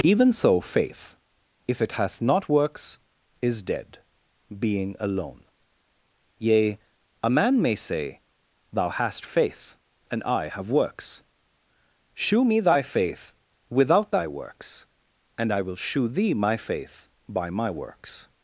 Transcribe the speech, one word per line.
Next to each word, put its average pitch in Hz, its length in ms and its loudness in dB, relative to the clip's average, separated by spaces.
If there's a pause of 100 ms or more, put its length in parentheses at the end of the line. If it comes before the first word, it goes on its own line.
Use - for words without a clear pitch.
Even 214 300 6
so 95 260 4
faith, - 560 -4 (520)
if 123 120 -2
it 113 120 -2
hath 104 320 -4
not 151 260 2
works, 147 480 0 (420)
is 117 220 0
dead, 87 380 -6 (600)
being 98 400 -2
alone. 92 420 -4 (960)
Yea, 110 400 4 (420)
a 117 80 0
man 208 320 4
may 123 140 2
say, 76 440 -4 (540)
Thou 92 160 0
hast 110 340 -4
faith, - 520 -2 (340)
and 113 140 -6
I 104 240 -2
have 98 240 -8
works: - 500 -2 (920)
shew - 280 2
me 226 160 4
thy 165 220 4
faith - 540 -4 (340)
without 135 420 4
thy 85 160 0
works, - 600 -10 (520)
and 113 140 0
I 101 80 2
will 90 160 -4
shew 127 320 -2
thee 180 240 0
my 107 240 2
faith - 540 -8 (180)
by 90 220 -4
my 107 200 -2
works. - 600 -10 (140)